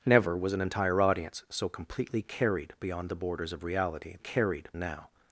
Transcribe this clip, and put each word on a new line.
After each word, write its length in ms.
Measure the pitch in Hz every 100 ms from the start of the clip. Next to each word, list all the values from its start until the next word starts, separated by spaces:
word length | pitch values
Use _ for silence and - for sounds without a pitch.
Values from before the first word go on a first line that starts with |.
Never 320 | 127 120 90
was 180 | 87 95
an 80 | 98
entire 380 | 92 104 95 92
audience 440 | 98 90 82 - _
so 180 | - 95
completely 540 | - 85 - 127 113
carried 500 | - - 117 90 - -
beyond 300 | 95 87 87
the 60 |
borders 380 | 90 90 85 82
of 100 | 85
reality 520 | 85 92 92 80 85 90
carried 500 | - 131 104 76 - 85
now. 320 | 87 76 - _ _